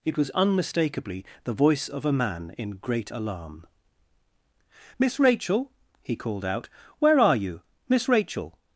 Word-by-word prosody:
It 160 - -3
was 145 -2 +1
unmistakably 165 - 0 0.2
the 120 - -4
voice 145 +4 +3
of 140 +1 -8
a 150 - +2
man 95 -11 -2
in 105 -4 -7
great 115 0 -4
alarm. 85 -8 -8 1.3
"Miss 260 +1 +1
Rachel!" 250 -1 +3 0.3
he - - -3
called - - -6
out, - - -4 0.3
"where 305 -1 +6
are 205 - +7
you, 95 -6 -5 0.3
Miss 255 0 +3
Rachel?" 235 -5 0
145 Hz, 145 wpm, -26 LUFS, -, 1.3 s, are